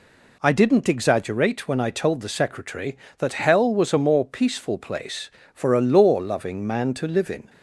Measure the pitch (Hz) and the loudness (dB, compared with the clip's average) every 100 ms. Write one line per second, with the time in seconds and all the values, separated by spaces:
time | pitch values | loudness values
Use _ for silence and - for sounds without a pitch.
0 | _ _ _ _ 147 147 226 254 - 135 | _ _ _ _ 0 4 4 4 2 0
1 | 143 117 - 110 185 - - 131 117 - | 2 2 0 -2 -2 -2 -4 -2 -2 -2
2 | 151 156 104 - 139 - - 87 113 - | -2 -2 -6 -4 -4 -4 -14 -10 -10 -10
3 | - _ 131 - 156 180 240 208 175 151 | -20 _ -6 0 2 4 4 0 0 2
4 | 147 151 127 - 254 - - 98 - 85 | 2 2 0 -2 -2 -2 -6 -6 -6 -10
5 | - - - _ - - 131 123 123 165 | -8 -14 -14 _ -20 -4 2 2 4 6
6 | 202 117 95 95 92 95 104 113 127 127 | 6 2 -2 -6 -6 -6 -4 -2 -4 -4
7 | 160 170 185 - - _ | -4 -4 -4 -10 -14 _